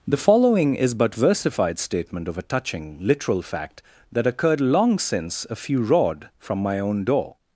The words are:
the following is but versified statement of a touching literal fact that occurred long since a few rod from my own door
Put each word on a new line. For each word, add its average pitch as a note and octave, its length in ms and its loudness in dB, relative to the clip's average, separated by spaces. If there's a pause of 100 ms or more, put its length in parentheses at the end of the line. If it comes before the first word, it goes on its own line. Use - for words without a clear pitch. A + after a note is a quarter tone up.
the C#3 100 0
following G#3 580 4
is B2 200 0
but A2 180 0
versified A#2 640 0
statement E2+ 500 -6
of E2+ 100 -6
a F#2 40 -6
touching D#2+ 580 -8
literal G2+ 440 0
fact - 400 -10 (280)
that A#2 140 -2
occurred D3+ 340 2
long F3+ 380 4
since - 520 -6
a A2+ 60 -6
few C3 280 -2
rod G#2+ 460 0 (100)
from - 180 -4
my G2 220 -2
own G2+ 240 -2
door C3 320 -2 (200)